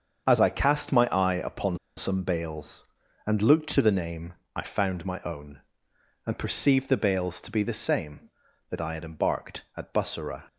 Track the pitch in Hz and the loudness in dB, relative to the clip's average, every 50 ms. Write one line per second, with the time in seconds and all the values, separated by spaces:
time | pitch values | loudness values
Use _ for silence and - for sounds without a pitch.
0 | _ _ _ _ _ 135 123 113 104 92 - - 127 139 147 147 - - 139 123 | _ _ _ _ _ 2 4 4 4 2 2 2 2 2 4 2 2 2 4 2
1 | 120 - - 95 92 92 92 90 - - - - - 98 87 87 _ _ _ - | 2 2 2 2 2 2 0 -2 -4 -6 -6 -2 -2 -2 -2 -2 _ _ _ 0
2 | - 104 95 95 87 92 87 82 82 82 78 78 76 - - - - _ _ _ | 0 2 2 -2 -2 -2 -2 -2 -4 -6 -6 -4 -2 -2 -2 -2 -6 _ _ _
3 | _ _ _ _ _ 107 107 101 104 117 151 160 151 - - 139 117 110 98 92 | _ _ _ _ _ -2 0 2 4 4 4 2 4 2 2 4 4 4 2 2
4 | 85 85 85 82 85 85 - _ _ _ _ - - - - - 98 95 92 87 | -2 -4 -6 -8 -8 -10 -12 _ _ _ _ -8 -8 -4 -2 -2 0 0 -2 -4
5 | 82 92 90 90 - 87 80 73 73 73 73 71 _ _ _ _ _ _ _ _ | -4 -6 -6 -6 -6 -8 -8 -8 -12 -14 -16 -18 _ _ _ _ _ _ _ _
6 | _ _ _ _ _ - - - - 107 - - - 147 135 131 - - 135 104 | _ _ _ _ _ -8 -6 -6 -2 0 2 4 4 4 4 2 2 0 0 2
7 | - 101 95 92 90 92 - - - - - 110 104 110 113 - - - 156 120 | 2 0 0 0 -2 -4 -6 -6 -10 -4 -2 -2 0 2 2 2 4 4 2 0
8 | 80 - - 143 - - _ _ _ _ _ _ _ _ - - 82 80 80 80 | -2 -8 -12 -16 -18 -20 _ _ _ _ _ _ _ _ -8 -6 -4 -6 -6 -6
9 | 78 80 80 - 98 90 73 - - - - - - _ _ - 76 _ _ 104 | -8 -10 -4 -2 0 0 0 -2 -6 -10 -12 -12 -14 _ _ -12 -12 _ _ 0
10 | 98 - - 87 78 73 67 67 - - _ | 2 2 0 -2 -2 -6 -8 -10 -12 -18 _